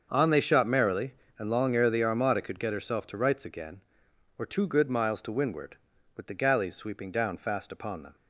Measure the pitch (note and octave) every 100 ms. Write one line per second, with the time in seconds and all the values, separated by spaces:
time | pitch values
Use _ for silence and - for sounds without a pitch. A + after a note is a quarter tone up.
0 | _ B2+ D#3+ D3+ - C#3+ A2+ C3+ A2 F#2
1 | C3 - _ - G#2+ A#2 C3 A#2+ A#2+ A#2
2 | A2+ A2+ C3 G#2+ - F#2 A2+ G#2 - A2+
3 | - G2+ C3 C3+ F2 E2+ D#2 F#2+ _ _
4 | _ _ _ - A#2 - G3 C#3+ C#3+ A#2+
5 | A2 G#2+ - A2 C#3 D#2 C#2 - _ _
6 | _ - - F#2+ C3+ C3 F#2 - G#2+ G2+
7 | F#2+ A2 A2 F2+ A2+ G2+ - - A2 F2
8 | C#2+ -